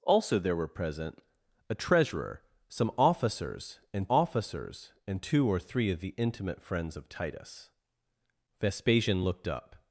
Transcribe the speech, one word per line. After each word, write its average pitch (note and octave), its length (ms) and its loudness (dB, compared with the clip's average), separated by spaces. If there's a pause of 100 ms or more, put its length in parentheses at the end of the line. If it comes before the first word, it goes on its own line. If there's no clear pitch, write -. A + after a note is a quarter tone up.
Also F3+ 360 4
there F2+ 160 0
were E2 120 -2
present, D#2+ 540 -6 (480)
a A2+ 60 -2
treasurer, E2 680 0 (240)
some - 300 -2
officers B2 800 0 (140)
and G2 160 -4
officers B2 840 -2 (140)
and F#2+ 140 -4
two C#3+ 260 2
or F#2+ 140 2
three A2+ 300 0
of E2+ 100 -2
the F#2+ 160 -6
intimate A2+ 460 -4
friends E2 340 -4
of D2 120 -14
Titus. - 600 -10 (920)
Vespasian G#2+ 640 2
looked F2+ 240 -2
up. - 280 -8 (140)